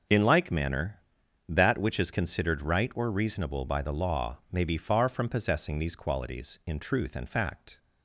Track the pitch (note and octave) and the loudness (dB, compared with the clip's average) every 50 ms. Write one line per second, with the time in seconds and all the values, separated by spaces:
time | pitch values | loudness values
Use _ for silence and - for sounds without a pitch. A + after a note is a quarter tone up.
0 | _ _ G#2 G#2 G#2 A2+ D3 F3+ - - F2+ D#2 C#2 C2+ C2+ C2+ E2 G2+ G#2 _ | _ _ 4 6 6 6 6 4 4 2 0 0 0 0 0 -2 -2 -4 -8 _
1 | _ _ _ _ _ _ _ _ _ - D#2+ F2+ F#2 G#2 A#2+ - G2 A2 - - | _ _ _ _ _ _ _ _ _ 0 4 6 6 6 4 2 0 -2 0 0
2 | F#2 - - - F2 E2+ - - E2+ E2 D#2+ C#2+ C#2+ D2+ E2+ F#2 A2 - - - | -2 0 0 -2 -2 0 -2 -2 0 0 0 -2 0 0 0 0 0 -2 -4 -4
3 | A#2+ A#2 G2+ G2 A2 A2 - G#2 E2+ C#2+ C#2 C#2 C2 C2+ D2 C#2+ C#2 D2 D2 D2+ | -4 -2 0 -2 -2 -2 -2 -4 -4 -4 -4 -4 -4 -2 -2 -2 -2 -2 -2 -2
4 | F2+ F2+ E2 C#2 A#1+ A1+ C2+ - _ _ F#2+ F2+ F2+ D#2 E2 D#2 - - G#2 A2+ | 0 0 0 -2 -2 -4 -6 -12 _ _ -2 -2 0 0 0 -4 0 2 2 4
5 | B2 B2+ - - A#2+ A#2 - A#2+ - - D#2+ D2+ - - D2 D2+ D#2+ E2+ - - | 4 2 0 -2 -4 -2 -2 -2 0 0 0 0 -2 -4 -2 -2 -2 -2 -4 -6
6 | - D#2+ C#2 C2+ C2 B1 B1+ B1 A#1 - - - _ - D#2 C#2+ - - C#3 B2+ | -4 -2 -2 -2 -4 -6 -8 -10 -8 -10 -12 -10 _ -6 -6 -6 -4 -2 -2 -2
7 | F2 - - B1+ A#1+ - - A#2+ G#2 E2 - _ _ - - _ _ _ _ _ | -2 -4 -6 -8 -10 -4 -2 -2 -2 -2 -6 _ _ -20 -20 _ _ _ _ _